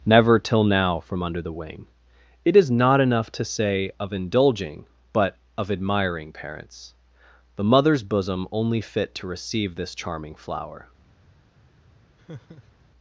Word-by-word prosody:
Never 115 +1 +7
till 110 +1 +2
now 95 -4 +2
from 95 +1 -7
under 85 0 -5
the 80 - -8
wing 80 -1 -13 0.6
(it 170 - +2
is 195 -11 +8
not 125 +3 +5
enough 120 -4 +2
to 120 - -5
say 100 -3 -2
of 100 -1 -7
indulging, 100 - 0 0.3
but) - - +1 0.2
of - - -4
admiring 95 -5 -2
parents; - - -15 0.6
the 100 - -3
mother's 140 +4 +5
bosom 95 -2 -3
only 115 +1 -1
fit 100 - -5
to - - -9
receive 95 +1 -5
this - - -8
charming 80 -3 -9
flower! - - -11
100 Hz, 135 wpm, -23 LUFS, 90-115 Hz, 0.6 s, is